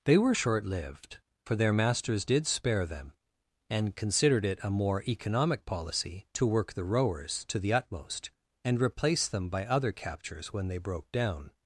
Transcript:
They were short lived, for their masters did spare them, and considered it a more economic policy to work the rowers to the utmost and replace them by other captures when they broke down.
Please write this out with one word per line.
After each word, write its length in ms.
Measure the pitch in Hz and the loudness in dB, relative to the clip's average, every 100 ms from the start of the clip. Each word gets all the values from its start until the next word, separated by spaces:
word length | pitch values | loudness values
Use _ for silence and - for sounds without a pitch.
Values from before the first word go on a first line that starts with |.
They 120 | - 170 | 6 6
were 160 | 254 | 6
short 340 | 233 123 110 | 2 2 0
lived, 540 | 101 92 71 69 - - _ _ | -2 -4 -6 -12 -18 -20 _ _
for 120 | - 110 | -4 2
their 160 | 110 | 4
masters 520 | 107 113 123 - 107 | 4 4 2 0 -2
did 220 | - 139 | 2 2
spare 400 | 156 - 127 104 | 2 -2 0 0
them, 280 | 85 76 69 _ _ _ _ _ _ | 0 -6 -12 _ _ _ _ _ _
and 280 | 110 107 | -2 -2
considered 500 | - 107 - 147 123 | -2 -2 4 4 4
it 140 | 98 95 | 2 -2
a 60 | 104 | -2
more 340 | 101 101 98 - | 0 2 0 -2
economic 580 | 113 104 113 160 135 | -4 -2 0 0 -2
policy 640 | - 90 80 - - 90 - | -4 -6 -4 -6 -6 -10 -12
to 100 | - | -2
work 300 | 120 110 101 | 2 2 0
the 80 | - | -4
rowers 640 | 90 117 131 78 73 - - | -2 2 0 -2 -6 -10 -4
to 120 | 110 | -2
the 140 | 101 | 0
utmost 560 | 120 - 85 - - - _ _ _ | 0 -2 -10 -8 -12 -12 _ _ _
and 160 | 123 120 | -2 2
replace 480 | 123 - 147 165 - | 2 2 0 2 0
them 220 | 104 90 | -2 -2
by 160 | 95 | -4
other 260 | 104 135 127 | 0 0 0
captures 600 | - - 82 - 87 - | -4 -8 -8 -12 -12 -8
when 140 | 104 92 | -4 -4
they 100 | 90 | -4
broke 340 | 95 87 - | -4 -6 -4
down. 380 | 120 117 78 69 _ | -2 -2 -4 -10 _